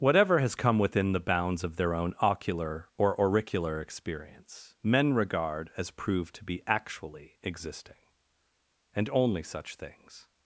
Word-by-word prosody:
Whatever 175 +6 +7
has 125 -4 +1
come 120 -3 +3
within 100 -1 +2
the 95 - +1
bounds 90 0 0
of 85 -3 -5
their 85 -1 +1
own 85 +2 -2
ocular 80 -1 -1
or 100 -1 +3
auricular 95 -6 +1
experience 80 - -11
men 135 +6 +4
regard 80 -8 -1
as 85 -2 -5
proved 90 -3 -3
to - - -15
be 90 0 -6
actually - - -4
existing; - - -9 0.9
and 105 +1 -1
only 120 - +2
such - - -9
things. - - -17
95 Hz, 145 wpm, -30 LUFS, 85-110 Hz, 0.9 s, Whatever